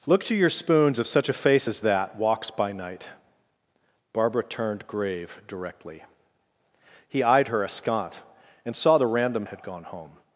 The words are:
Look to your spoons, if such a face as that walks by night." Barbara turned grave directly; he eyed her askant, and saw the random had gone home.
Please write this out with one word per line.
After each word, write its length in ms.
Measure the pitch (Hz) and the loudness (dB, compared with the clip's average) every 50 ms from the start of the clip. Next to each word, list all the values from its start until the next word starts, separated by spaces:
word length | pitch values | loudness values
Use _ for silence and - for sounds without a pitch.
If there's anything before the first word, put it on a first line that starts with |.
| _ | _
Look 160 | 143 175 196 - | 2 2 2 2
to 100 | - 226 | -2 0
your 140 | 208 185 165 | 2 2 2
spoons, 480 | - - - - 165 156 151 143 135 | 2 0 0 2 4 4 4 4 2
if 80 | 123 117 | 0 -4
such 240 | - - 143 - - | 2 2 2 2 2
a 40 | 127 | -4
face 360 | - - 139 135 139 - | 2 4 4 4 4 2
as 140 | 120 107 - | 0 -6 -2
that 340 | 107 110 98 95 98 - - | 0 0 2 2 0 -4 -6
walks 360 | 101 110 110 110 107 - - | -2 0 0 0 0 -4 -10
by 200 | - - 104 101 | -4 -4 -4 -4
night." 400 | 101 95 90 90 90 90 - - - _ _ _ _ _ _ _ _ _ _ _ _ _ _ _ _ _ _ _ - | -4 -8 -10 -10 -12 -14 -16 -18 -20 _ _ _ _ _ _ _ _ _ _ _ _ _ _ _ _ _ _ _ -2
Barbara 300 | 113 110 117 107 123 107 | 0 0 0 0 -2 -4
turned 420 | - - - 113 107 104 98 - | -4 -6 -4 -4 -4 -4 -6 -10
grave 540 | - - 104 104 98 92 87 87 - - - 104 | -8 -4 -4 -2 -2 -4 -6 -8 -12 -16 -20 _
directly; 580 | 104 101 92 90 87 - _ - 80 80 80 - _ _ _ _ _ _ _ _ _ _ _ _ _ _ _ _ _ - - _ | -14 -10 -10 -10 -10 -12 _ -18 -18 -18 -18 -20 _ _ _ _ _ _ _ _ _ _ _ _ _ _ _ _ _ -20 -20 _
he 160 | _ - 139 123 | _ -2 0 4
eyed 260 | 117 127 139 139 113 | 6 6 4 4 2
her 160 | 117 107 98 | 0 -2 -2
askant, 580 | 95 - - - 120 113 110 92 82 - - - - _ _ _ _ _ _ _ | -2 -6 -6 -2 -2 -2 -2 -4 -6 -12 -18 -20 -20 _ _ _ _ _ _ _
and 120 | 120 120 | -8 -6
saw 200 | - - 160 160 | 0 4 4 6
the 100 | 151 131 | 6 4
random 380 | 113 113 120 120 123 117 110 104 | 2 2 0 0 0 -2 -4 -6
had 140 | - 104 - | -6 -12 -14
gone 220 | - 98 92 87 85 | -14 -14 -14 -14 -14
home. 340 | - - 87 80 73 76 _ _ _ _ | -14 -16 -16 -16 -18 -20 _ _ _ _